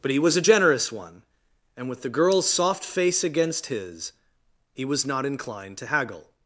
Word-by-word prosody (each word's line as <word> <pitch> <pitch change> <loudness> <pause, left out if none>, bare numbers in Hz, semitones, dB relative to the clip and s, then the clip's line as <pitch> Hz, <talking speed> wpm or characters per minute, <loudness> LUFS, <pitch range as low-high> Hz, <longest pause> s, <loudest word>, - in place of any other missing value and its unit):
But 135 - -2
he 135 - +1
was 165 +1 +3
a 180 - +2
generous 185 - +4
one, 90 -6 -15 0.5
and 125 +1 -10
with 125 0 -11
the 135 - -5
girl's 180 +7 +2
soft 185 +1 +1
face 180 -1 0
against 165 -1 -2
his, 85 -3 -9 0.6
he 130 - -8
was 140 0 -1
not 135 -1 -3
inclined 105 -8 -9
to - - -12
haggle. - - -3
140 Hz, 185 wpm, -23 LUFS, 125-180 Hz, 0.6 s, generous